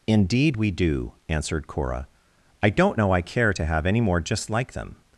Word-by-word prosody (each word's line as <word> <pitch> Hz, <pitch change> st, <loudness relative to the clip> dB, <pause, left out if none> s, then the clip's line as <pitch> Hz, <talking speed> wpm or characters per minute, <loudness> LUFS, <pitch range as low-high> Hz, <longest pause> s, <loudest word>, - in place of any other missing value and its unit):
"Indeed 110 Hz, -, +3 dB
we 110 Hz, -1 st, 0 dB
do," 80 Hz, -9 st, -2 dB, 0.2 s
answered 75 Hz, -3 st, -3 dB
Cora. 65 Hz, +2 st, -6 dB, 0.6 s
"I 105 Hz, -, +6 dB
don't 180 Hz, -, +3 dB
know 105 Hz, -4 st, +3 dB
I 90 Hz, -1 st, +3 dB
care 105 Hz, +3 st, +1 dB
to 85 Hz, -, -4 dB
have 80 Hz, 0 st, -1 dB
any 105 Hz, +6 st, +3 dB
more 90 Hz, -7 st, +2 dB
just -, -, -4 dB
like -, -, -2 dB
them." -, -, -11 dB
95 Hz, 195 wpm, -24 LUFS, 80-110 Hz, 0.6 s, I